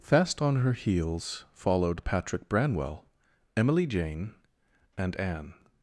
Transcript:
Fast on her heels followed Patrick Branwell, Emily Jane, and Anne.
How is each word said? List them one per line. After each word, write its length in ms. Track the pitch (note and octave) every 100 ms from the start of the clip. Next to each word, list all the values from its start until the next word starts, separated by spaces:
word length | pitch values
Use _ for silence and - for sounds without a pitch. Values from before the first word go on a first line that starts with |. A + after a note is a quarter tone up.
Fast 400 | - D3 F3+ -
on 140 | D3
her 180 | C3+ B2+
heels 720 | A#2+ A2 F2+ D#2+ E2 - - -
followed 500 | - - F#2 F2 E2+
Patrick 460 | - F#2 - F#2 -
Branwell, 560 | G#2 C#3+ F2+ C#2 D#2 _ _ _ _ _ A2
Emily 280 | A#2+ E3
Jane, 480 | E3+ G2 D#2+ D#2 G2+ - _ _ _ _ _ -
and 200 | F#2 -
Anne. 380 | F#2+ D#2+ D2+ - _ _